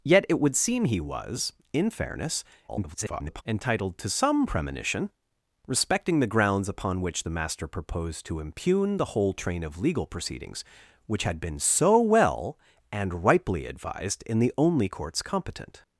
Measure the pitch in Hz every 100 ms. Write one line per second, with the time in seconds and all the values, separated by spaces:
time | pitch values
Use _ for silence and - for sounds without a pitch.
0 | 139 190 - 160 147 139 - 247 196 98
1 | 71 65 - - - _ _ 139 214 -
2 | - - 151 - - _ - - 76 -
3 | - - 73 - - 110 127 110 98 -
4 | 101 - 269 294 269 85 71 67 - -
5 | 202 _ _ _ _ _ - 131 - 190
6 | - 160 120 110 101 98 98 - 101 92
7 | 90 - 85 82 80 - 78 90 80 87
8 | 82 78 - 80 76 - 180 196 196 196
9 | 139 110 98 92 - 87 80 80 131 147
10 | 78 87 - 60 50 - - - - _
11 | - 107 110 80 85 73 - - 165 226
12 | 226 220 147 58 90 - _ _ _ 107
13 | 95 87 98 180 - 85 62 65 - -
14 | 92 - - 113 120 - 165 160 98 -
15 | 78 - - 196 - - - - _